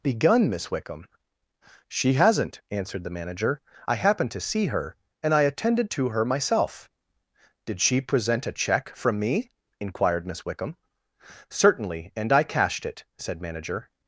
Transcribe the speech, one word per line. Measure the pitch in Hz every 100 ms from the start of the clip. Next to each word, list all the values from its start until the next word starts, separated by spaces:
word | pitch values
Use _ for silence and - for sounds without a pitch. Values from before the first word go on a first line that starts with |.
begun | 139 117 156 240 170
Miss | 87 -
Wickham. | 82 - 78 87 _ _ _ _ _ _ - _
"She | - 131
hasn't," | 131 190 190 87 - _
answered | 101 95 95
the | 87
manager. | 87 85 90 110 143 _ - -
"I |
happened | 113 190 214 127
to | 98
see | - 220 185
her, | 98 73 - _ _
and | 156
I | 151
attended | 143 143 233 233 214
to | - 127
her | 110
myself." | 113 139 - 226 110 - - _ _ _ _ _ _ _
"Did | - 92
she | - 131
present | 127 131 104 117 107
a |
check | - - 104 -
from | - 123 104
me?" | 107 170 - _ _ _
inquired | 101 - 92 87
Miss | 87 82
Wickham. | - 82 107 165 _ _ _ _ - - -
"Certainly | - 202 - 98 82 80
and | - 110
I | 139
cashed | 151 143 98 -
it," | 92 - _ _
said | - 85
manager. | 85 80 78 95 - _